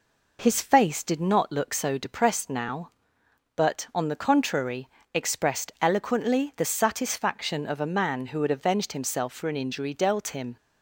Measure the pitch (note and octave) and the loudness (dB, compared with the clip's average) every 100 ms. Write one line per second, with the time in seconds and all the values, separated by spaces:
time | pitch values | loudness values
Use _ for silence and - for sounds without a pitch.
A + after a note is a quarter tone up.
0 | _ _ _ - A#3 - - C#4 F#3+ - | _ _ _ 2 2 2 4 6 6 -2
1 | - D#3 F3 G3+ - C#3+ - - D3 C3+ | -4 -2 2 2 2 -4 -4 -2 -2 -2
2 | C3+ - A#3 - - B2+ A#2+ C#3 E3+ _ | -6 2 2 2 -4 -6 -4 -8 -10 _
3 | _ _ _ _ _ - D#3 - - F3+ | _ _ _ _ _ 2 2 2 -6 -2
4 | D#3 D3+ - C#4+ B3+ D#3 B2+ B2 C3 _ | -2 0 4 4 4 -2 -2 -6 -10 _
5 | _ - - - D3+ - - _ E3 G3+ | _ -4 -4 0 0 0 -8 _ 2 2
6 | - A#3+ G#3 B3+ C#4+ - A#3 - A3 - | 0 0 2 0 0 -4 -4 2 0 0
7 | B3 - G#3 - - D#3 D3 C#3+ D3+ F#3+ | -4 -2 -2 -2 -6 -4 -4 -4 -2 0
8 | F3+ C3 B2+ D3+ D3 C#3 F3+ F#3+ - C#3+ | -2 -2 -4 -2 0 2 2 0 -2 -4
9 | C3 C#3+ B2 - D#3+ D3 C3 B2+ C#3 C#3+ | -4 -2 -4 -4 -4 -2 -4 -4 -6 0
10 | F#3+ G#3 - C#3 B2 A#2 _ _ | 0 0 -4 -8 -8 -12 _ _